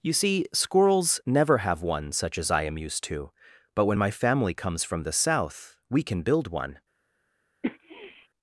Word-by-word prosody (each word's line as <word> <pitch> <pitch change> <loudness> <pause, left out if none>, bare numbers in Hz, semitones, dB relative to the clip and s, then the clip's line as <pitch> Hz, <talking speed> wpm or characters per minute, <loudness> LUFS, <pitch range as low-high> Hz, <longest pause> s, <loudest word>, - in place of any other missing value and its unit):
You 160 - -1
see, 195 0 +3
squirrels 190 -3 +4
never 145 +1 +4
have 90 -5 -2
one 75 -4 -4
such - - -2
as - - -1
I 75 0 +2
am 75 0 -6
used 80 -1 -5
to, 75 -2 -8 0.5
but 105 - +3
when 105 0 +1
my 100 -1 +2
family 120 -3 +1
comes 85 -4 -4
from 85 -2 -4
the - - -7
South - - 0 0.2
we 145 +4 +2
can 90 -6 -4
build 155 - +1
one. - - -8
105 Hz, 170 wpm, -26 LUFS, -, 0.5 s, squirrels